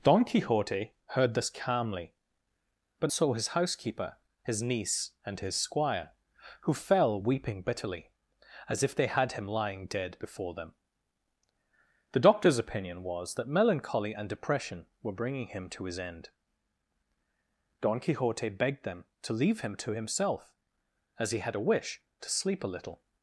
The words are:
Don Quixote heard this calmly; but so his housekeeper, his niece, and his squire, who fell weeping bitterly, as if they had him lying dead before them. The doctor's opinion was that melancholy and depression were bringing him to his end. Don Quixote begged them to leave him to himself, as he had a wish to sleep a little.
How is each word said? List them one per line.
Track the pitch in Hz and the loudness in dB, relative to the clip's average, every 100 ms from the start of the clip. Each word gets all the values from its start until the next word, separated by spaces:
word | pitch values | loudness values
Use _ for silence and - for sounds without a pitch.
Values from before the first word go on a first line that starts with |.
Don | 143 185 | 8 6
Quixote | 240 226 - 110 101 98 107 _ - | 6 2 4 2 2 -2 -4 _ -4
heard | - 127 | 2 4
this | 117 - | 2 -2
calmly; | - - 123 117 92 82 _ _ _ _ _ _ _ _ _ | -4 0 0 0 -4 -8 _ _ _ _ _ _ _ _ _
but | - | -2
so | - 151 | 2 2
his | 113 107 | 2 0
housekeeper, | 165 175 - 117 - 95 - _ _ | 0 0 -2 -6 -6 -8 -8 _ _
his | - 107 | -4 -2
niece, | 120 120 95 - - _ - | 0 -2 -2 -4 -6 _ -10
and | 98 | -6
his | 95 - | -4 -4
squire, | - 147 151 98 78 _ _ _ - - | -2 0 0 0 -6 _ _ _ -20 -6
who | - | -2
fell | 147 - 196 139 104 | -2 4 6 6 4
weeping | 104 131 - 98 | 2 0 -2 -4
bitterly, | 92 120 107 87 - _ _ _ - - - | -4 -4 -4 -8 -12 _ _ _ -20 -20 -6
as | - | 0
if | 139 - | 0 2
they | 127 | 2
had | - 131 | 2 2
him | - 101 | -2 -4
lying | 110 104 95 92 | -2 -2 -4 -6
dead | 101 92 87 | -4 -4 -6
before | - - 90 | -12 -8 -8
them. | 87 82 _ _ _ _ _ _ _ _ _ _ _ _ _ _ | -6 -12 _ _ _ _ _ _ _ _ _ _ _ _ _ _
The | 131 | 6
doctor's | 175 208 185 120 | 6 8 4 4
opinion | - 107 92 90 | -2 -6 -6 -8
was | 92 87 90 | -6 -4 -4
that | - 120 160 | -6 -2 2
melancholy | 226 156 - 117 104 | 4 2 -2 -2 -2
and | 104 104 | -6 -6
depression | 107 - 143 - 87 - _ | -6 -2 -2 -4 -12 -14 _
were | 113 | -8
bringing | 95 120 135 117 | -4 -4 -4 -6
him | 98 92 | -8 -10
to | - | -8
his | 95 87 | -6 -6
end. | 90 82 - _ _ _ _ _ _ _ _ _ _ _ _ _ _ _ | -8 -10 -18 _ _ _ _ _ _ _ _ _ _ _ _ _ _ _
Don | 110 117 | 0 2
Quixote | - 139 123 110 110 | 0 0 0 0 -4
begged | 98 135 147 | 0 0 0
them | - 90 - _ | -8 -8 -16 _
to | - | -4
leave | 113 170 220 | 2 2 2
him | 107 101 | -4 -6
to | - | -4
himself, | 107 110 - 196 123 - _ _ _ _ _ _ - | -4 -4 0 0 -2 -8 _ _ _ _ _ _ -4
as | 110 | -2
he | 110 | 0
had | 98 104 | -2 -2
a | 131 | 2
wish | - - - _ _ | 0 0 -12 _ _
to | - | -6
sleep | - 190 190 | -2 -2 -2
a | 98 | -4
little. | 90 - 87 _ _ | -6 -10 -14 _ _